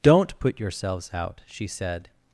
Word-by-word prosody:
"Don't 170 +6 +9
put 130 -1 +1
yourselves 95 -2 -3
out," 85 -1 -4
she - - -7
said. 90 -2 -5
95 Hz, 155 wpm, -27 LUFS, 85-130 Hz, -, Don't